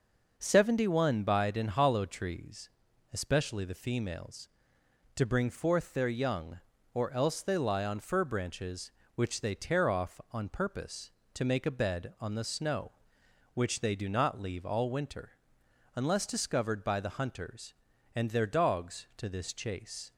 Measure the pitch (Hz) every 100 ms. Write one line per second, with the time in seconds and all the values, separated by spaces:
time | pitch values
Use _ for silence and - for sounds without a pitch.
0 | _ _ _ _ - 190 208 226 214 160
1 | 160 113 104 101 104 107 110 98 139 113
2 | 98 - 92 85 - - - _ _ _
3 | _ - - 143 - 107 92 92 123 123
4 | 101 85 - - - _ _ _ _ _
5 | _ - 120 123 123 - 165 175 - 135
6 | 127 120 131 95 80 85 _ _ _ 120
7 | 117 123 151 151 - 190 120 98 101 104
8 | - 185 165 107 90 - 92 90 - _
9 | _ - 120 - 110 95 - 175 156 95
10 | 87 - - 113 104 - 196 - - -
11 | - _ _ - 127 127 156 127 104 87
12 | 101 - 107 107 110 - 151 123 - _
13 | _ _ _ _ _ - 123 - 113 98
14 | 98 104 143 - 95 90 95 107 123 135
15 | 147 - - _ _ _ _ _ _ -
16 | 139 196 - 226 - 135 110 107 107 101
17 | 98 - 131 - 90 - - _ _ _
18 | _ 120 117 113 107 156 165 90 87 -
19 | - - 104 92 90 - 117 95 110 -
20 | -